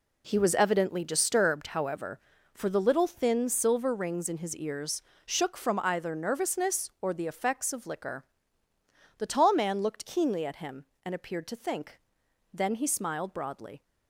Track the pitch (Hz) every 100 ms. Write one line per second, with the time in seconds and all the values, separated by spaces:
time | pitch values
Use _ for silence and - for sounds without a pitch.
0 | _ _ - 208 196 175 208 202 190 180
1 | 156 156 - 233 180 151 - 165 139 143
2 | 95 95 _ _ _ - 202 196 196 277
3 | 349 - 240 233 247 - 226 240 262 220
4 | 175 175 170 165 170 151 156 143 151 -
5 | _ _ - - 359 - 247 202 185 175
6 | 165 156 170 277 370 - 370 370 - _
7 | 190 175 165 - 247 262 - 262 165 156
8 | 127 131 _ _ _ _ _ _ _ _
9 | _ _ 208 254 349 370 202 196 202 -
10 | - 359 311 185 151 - 147 135 - _
11 | 185 180 - 175 165 233 359 226 - -
12 | _ _ _ _ _ 175 196 226 294 -
13 | 180 156 190 185 139 139 110 - _ _